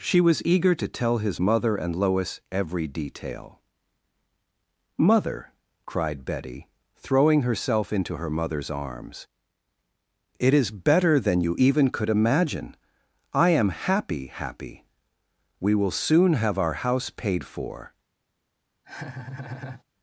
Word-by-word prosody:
She 180 - +3
was 170 -2 +4
eager 180 +1 +4
to 170 - -4
tell 120 -1 -1
his 105 -4 -3
mother 110 +4 +2
and 85 -3 -4
Lois 95 0 -1
every 90 -4 -2
detail.'' 70 -1 -9 1.4
Mother," - - +2 0.3
cried 75 -5 -4
Betty, 65 +1 -8 0.3
throwing 150 +3 +3
herself 110 -4 -1
into 95 -4 -2
her 80 -1 -6
mother's 80 -2 -4
arms, 70 -4 -9 1.1
it 130 +2 +3
is 135 -8 +4
better 150 - +3
than 90 -7 +1
you 85 0 -1
even 135 0 +4
could 110 -1 -3
imagine! 115 - +1 0.6
I 175 +2 +4
am 115 - +3
happy, 90 - -2
happy! - - -10 0.8
We 105 +3 +2
will 100 -3 +1
soon 170 +3 +4
have 110 -6 -1
our 80 -4 0
house 125 +5 -2
paid 95 -6 -4
for." - - -10
105 Hz, 120 wpm, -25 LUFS, 85-135 Hz, 1.4 s, was